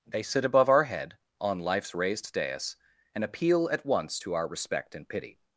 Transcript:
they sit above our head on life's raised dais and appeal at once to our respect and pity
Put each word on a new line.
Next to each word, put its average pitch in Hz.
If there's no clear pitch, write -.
they 110
sit 127
above 131
our 139
head 90
on 101
life's 90
raised 92
dais 71
and 107
appeal 170
at 151
once 95
to 90
our 82
respect -
and 73
pity -